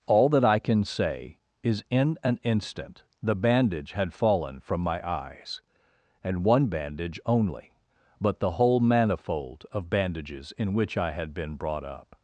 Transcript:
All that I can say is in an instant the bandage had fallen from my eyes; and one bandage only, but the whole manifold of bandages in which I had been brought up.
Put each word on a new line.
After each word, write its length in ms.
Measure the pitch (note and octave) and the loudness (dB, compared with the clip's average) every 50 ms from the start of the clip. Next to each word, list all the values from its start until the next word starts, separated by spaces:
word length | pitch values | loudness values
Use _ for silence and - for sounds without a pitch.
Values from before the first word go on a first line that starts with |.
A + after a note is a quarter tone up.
| _ | _
All 220 | - G#2+ G#2 B2 D3 | 4 6 6 6 6
that 140 | D3+ C#3 B2 | 6 6 6
I 160 | A2 G#2+ A2 | 6 4 4
can 240 | - - A2+ G#2+ G2 | 2 2 2 2 2
say 540 | - - - G2 D#2+ C#2 B1 B1+ B1+ - _ _ _ _ _ - | 0 -2 -2 -2 -2 -2 -6 -10 -14 -16 _ _ _ _ _ -2
is 200 | A#2 A2 G2+ - _ | -2 -2 -2 -2 _
in 280 | B2+ B2+ C3+ D3+ D#3+ - - | 0 2 2 2 0 0 -2
an 160 | B2+ B2 - - | -2 -2 0 0
instant 600 | A#2+ A2+ G#2 - - - - C#2 - - - _ _ _ _ - | 0 0 0 -2 -4 -10 -12 -12 -12 -16 -20 _ _ _ _ -2
the 120 | A2 G#2+ | -2 -2
bandage 560 | F#2 F#2+ A#2 A#2+ B2+ C3 G#2+ E2+ D#2 D2 - | 2 2 2 4 4 4 2 0 -2 -8 -8
had 220 | - G#2 G2 F2 - | -4 -4 -4 -4 -2
fallen 460 | - A#2+ A2 G#2 F2 D#2 C2+ C2+ C2+ | 0 2 2 2 2 0 -6 -8 -14
from 220 | _ - F#2+ F2 | _ -4 -2 -2
my 260 | F2 E2+ E2 F2 E2 | 0 -2 -2 -4 -4
eyes; 540 | F2 F2 D2 C2+ C2+ C2+ - - - - - _ _ _ _ _ _ _ _ _ _ _ _ - | -4 -6 -6 -6 -10 -16 -18 -16 -16 -16 -16 _ _ _ _ _ _ _ _ _ _ _ _ -6
and 200 | F#2+ F#2 F2+ F2+ | -4 -4 0 2
one 240 | G#2+ A#2+ C#3 D3 | 4 4 4 4
bandage 520 | A2 E2+ D#2 D2 D2 D2+ D2+ E2+ E2+ D#2 - _ | 0 -2 -4 -6 -6 -6 -6 -6 -6 -8 -6 _
only, 460 | - A#2+ A#2 A2 F#2 C#2 A#1 - _ _ _ _ _ _ _ _ _ _ _ | 0 2 2 2 0 -2 -6 -12 _ _ _ _ _ _ _ _ _ _ _
but 180 | G2 G#2 F#2+ _ | -2 -2 0 _
the 120 | G#2 F#2 | -2 -4
whole 280 | E2+ - B2 B2 B2 B2 | 2 2 2 4 4 4
manifold 840 | A#2+ A#2 A#2+ A#2 A2+ G#2+ F#2 - - - E2+ D2+ C#2 B1+ - - - - | 4 4 4 4 2 2 0 -2 -4 -6 -4 -4 -6 -8 -14 -18 -18 -8
of 180 | - G#2 F2+ E2+ | -8 -8 -4 -2
bandages 640 | G#2+ G2+ F#2+ F2+ E2+ E2 D2+ D2 D2 C2+ C2+ - - | -2 0 0 -2 -4 -6 -8 -10 -12 -12 -14 -16 -8
in 160 | - A2+ G2 G2 | -6 -4 -2 0
which 240 | A2+ G#2+ - - | 0 -2 0 -2
I 140 | G#2 F2+ E2 | -2 -2 -2
had 220 | D2+ F2 E2 D#2+ D2 | -4 -4 -8 -6 -6
been 220 | F2 D#2+ D2+ D#2 | -8 -6 -6 -6
brought 280 | C#2+ D#2+ D#2 D#2 D2+ C#2+ | -6 -6 -4 -4 -6 -8
up. 320 | C#2 C2 - - _ - _ | -10 -14 -14 -16 _ -20 _